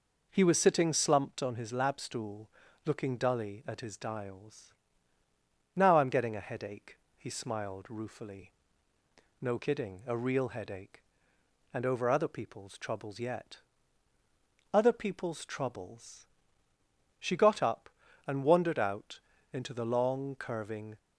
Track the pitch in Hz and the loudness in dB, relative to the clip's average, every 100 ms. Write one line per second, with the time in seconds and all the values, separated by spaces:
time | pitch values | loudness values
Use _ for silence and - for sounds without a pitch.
0 | _ _ _ - 180 165 202 - 165 143 | _ _ _ 4 6 6 4 4 2 2
1 | - 143 139 - 131 117 110 123 135 143 | 4 4 4 -4 -6 -4 -6 0 0 -2
2 | - 123 107 104 110 - - _ - 147 | -8 -6 -8 -10 -16 -20 -20 _ -6 -2
3 | 139 120 127 123 104 104 - 113 113 98 | -2 0 0 0 -4 -8 -10 -10 -10 -8
4 | 117 110 98 95 107 - - _ _ _ | -8 -6 -10 -14 -20 -20 -20 _ _ _
5 | _ _ _ _ _ _ _ - 190 160 | _ _ _ _ _ _ _ 4 6 8
6 | 135 131 117 107 - 113 101 104 - - | 6 2 0 -6 -8 -8 -8 -12 -16 -20
7 | _ _ 120 - 127 110 101 95 95 110 | _ _ -12 -10 -6 -4 -4 -8 -10 -10
8 | 110 - 107 98 - _ _ _ _ _ | -10 -12 -14 -14 -18 _ _ _ _ _
9 | _ - _ _ 131 120 - 143 110 92 | _ -20 _ _ -4 -2 -2 -2 -4 -8
10 | 123 120 127 131 127 123 101 98 101 - | -4 -2 2 0 0 -4 -8 -10 -12 -20
11 | _ _ _ _ _ _ _ 131 127 123 | _ _ _ _ _ _ _ -2 -2 0
12 | 120 147 160 - 107 110 98 - - 110 | 2 2 0 -6 -12 -14 -18 -12 -6 -6
13 | 110 101 120 117 - - _ _ _ _ | -6 -8 -8 -8 -10 -20 _ _ _ _
14 | _ _ _ _ _ _ _ 202 233 233 | _ _ _ _ _ _ _ 6 6 4
15 | 208 - 175 156 - - 131 110 92 113 | -4 -4 -6 -6 -10 -4 -4 -4 -14 -14
16 | - - _ _ _ _ _ _ _ _ | -20 -20 _ _ _ _ _ _ _ _
17 | _ _ - 185 208 - 120 - - _ | _ _ -4 6 6 6 0 0 -10 _
18 | _ _ - 139 139 175 170 147 101 104 | _ _ -4 0 6 6 6 0 0 -2
19 | - - _ _ _ 135 - 117 117 120 | -10 -20 _ _ _ -8 -8 -6 0 2
20 | 127 135 139 135 - 113 104 110 107 107 | 2 0 -6 -8 -6 -6 -6 -8 -10 -16
21 | _ | _